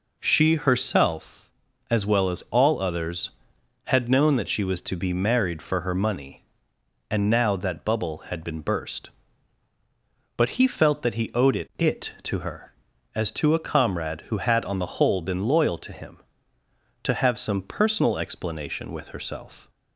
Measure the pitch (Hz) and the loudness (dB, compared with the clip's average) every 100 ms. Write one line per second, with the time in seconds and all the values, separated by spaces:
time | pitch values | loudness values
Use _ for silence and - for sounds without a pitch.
0 | _ _ - - 156 160 - 123 - 202 | _ _ -2 2 2 2 2 2 2 2
1 | 110 82 - - _ _ _ _ _ 117 | 2 0 -12 -20 _ _ _ _ _ 0
2 | 101 101 95 87 - 120 143 156 95 85 | 2 2 2 -2 0 2 4 2 -2 -2
3 | 82 85 - _ _ _ _ _ - 131 | -4 -4 -8 _ _ _ _ _ 0 0
4 | 120 131 151 135 - - 95 90 - 90 | 2 2 4 2 0 -2 0 -2 -4 -2
5 | 90 90 98 120 92 80 - 92 87 90 | 0 0 2 2 0 -4 -4 -2 0 0
6 | 107 90 69 - _ _ _ _ _ _ | 0 -2 -10 -18 _ _ _ _ _ _
7 | _ 107 101 117 113 98 95 80 - 110 | _ 0 2 4 4 2 -2 -2 -2 0
8 | 87 78 - 85 82 80 78 101 65 - | -2 -6 -6 -6 -4 -4 -2 -2 -4 -12
9 | - _ _ _ _ _ _ _ _ _ | -12 _ _ _ _ _ _ _ _ _
10 | _ _ _ - 120 - 254 - 156 147 | _ _ _ -2 0 2 0 4 2 4
11 | 120 104 113 120 135 107 80 - 165 156 | -2 -2 -2 4 4 2 -4 0 0 0
12 | - - - 90 80 78 - _ _ _ | -8 -8 -6 -4 -4 -8 -18 _ _ _
13 | _ 110 113 - 151 160 - 143 117 87 | _ -4 -2 0 2 2 2 2 2 0
14 | 80 80 - 104 120 117 90 98 90 - | -4 -6 -4 -2 0 0 0 -2 -4 0
15 | 139 95 87 90 107 160 131 87 - 85 | 2 2 -2 -2 0 2 2 -2 -8 -12
16 | 76 80 _ _ _ _ _ _ _ _ | -14 -16 _ _ _ _ _ _ _ _
17 | - 120 127 120 - 101 - - 214 - | -2 2 2 0 -2 -2 -4 0 0 2
18 | 135 85 85 - 85 78 73 - 82 80 | 0 0 -6 -4 -6 -4 -6 -8 -8 -8
19 | - 76 - 71 - - - _ _ | -8 -10 -8 -8 -12 -20 -20 _ _